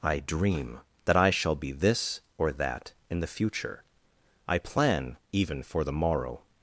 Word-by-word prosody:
I - - +2
dream 80 -8 -1 0.2
that 85 - +5
I 90 +1 +8
shall 80 -4 +3
be 70 -2 -6
this 100 +12 +2
or - - +1
that - - -4 0.2
in 85 - -2
the 85 - -3
future. 110 0 -3 0.6
I - - +3
plan 60 -2 +1 0.2
even 85 -9 0
for 80 - -2
the 70 - -4
morrow. 75 -5 -1
80 Hz, 165 wpm, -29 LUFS, 70-95 Hz, 0.6 s, I